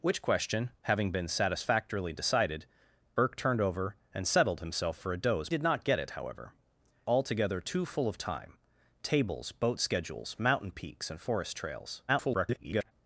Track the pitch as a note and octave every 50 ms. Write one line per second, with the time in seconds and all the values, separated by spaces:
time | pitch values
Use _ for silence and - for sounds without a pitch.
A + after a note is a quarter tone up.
0 | - E3+ G3 - - - G#2 F2 - - - A2 A#2 B2 - _ _ - G#2+ G2+
1 | G#2 F#2+ F2 F#2 F2 E2+ - - G#2 F#2+ F2+ - - - A#2 A2 - - - G2+
2 | F#2 E2+ D2+ - - - - A#2+ A2 E2 D#2 D#2+ - _ _ _ _ _ _ _
3 | _ _ _ - B2 B2+ - - - C3+ B2 A2 G2+ F#2+ E2+ F#2 F#2+ F#2+ - _
4 | _ _ - G2 F#2 - - F#3 D3+ G#2+ F2 - E2+ E2 D#2 - F2+ E2+ E2 -
5 | - F#2 F2+ F2 - B2 A2 D#2+ D2+ - E3 D3+ D3+ E3 D3+ - - - C3 E2+
6 | C#2 - - C#2 B1+ B1+ - - A#1 - _ _ _ _ _ _ _ _ _ _
7 | _ - A#2+ C3 C3 - A#2 G#2+ G#2+ F#2 G2 F2+ - - - F#3 F3+ - - D#3
8 | C3 A2 - - - - E2 C#2 - - - _ _ _ _ _ _ _ _ _
9 | - - D3+ D3 B2+ F#2+ D#2 A#1+ A#1+ - - _ A#2 A#2 A#2+ D#2+ - - A2+ F2+
10 | D#2+ - D2+ A1 A1+ - - - A2 B2 C#3 - - F#2+ - - - D2+ - _
11 | - - D#2 D#2+ - - A#2 G2 E2 - - - - D#2+ C#2 - - - - -
12 | _ - C3+ C#3+ - C#3+ A#2+ F#2+ F2+ - A#2+ - - - F#2 G#2+ - _ _ _
13 | _